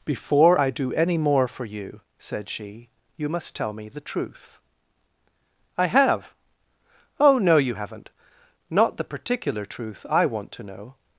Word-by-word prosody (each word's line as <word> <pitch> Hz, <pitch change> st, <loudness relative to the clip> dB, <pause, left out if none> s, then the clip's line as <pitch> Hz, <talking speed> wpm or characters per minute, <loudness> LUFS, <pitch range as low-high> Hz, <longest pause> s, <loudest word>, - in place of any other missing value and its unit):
"Before 150 Hz, +5 st, +4 dB
I 140 Hz, -2 st, +3 dB
do 130 Hz, 0 st, -4 dB
any 165 Hz, +1 st, +1 dB
more 145 Hz, -4 st, +3 dB
for 125 Hz, +1 st, -9 dB
you," 105 Hz, -2 st, -10 dB, 0.2 s
said 105 Hz, -1 st, -8 dB
she, 110 Hz, +3 st, -9 dB, 0.3 s
"you 150 Hz, -1 st, -4 dB
must 170 Hz, +1 st, -5 dB
tell 105 Hz, -, -3 dB
me 105 Hz, 0 st, -11 dB
the 150 Hz, +6 st, -11 dB
truth." -, -, -7 dB, 1.3 s
"I 180 Hz, 0 st, +3 dB
have!" 270 Hz, +9 st, +3 dB, 0.9 s
"Oh, 280 Hz, -3 st, +7 dB
no, 170 Hz, -7 st, +5 dB
you 130 Hz, -5 st, +2 dB
haven't: 105 Hz, -2 st, -10 dB, 0.6 s
not -, -, +3 dB
the -, -, -4 dB
particular 140 Hz, -, -4 dB
truth 110 Hz, -1 st, -10 dB
I -, -, +4 dB
want -, -, -6 dB
to -, -, -11 dB
know. 100 Hz, +6 st, -14 dB
135 Hz, 155 wpm, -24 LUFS, 105-165 Hz, 1.3 s, Oh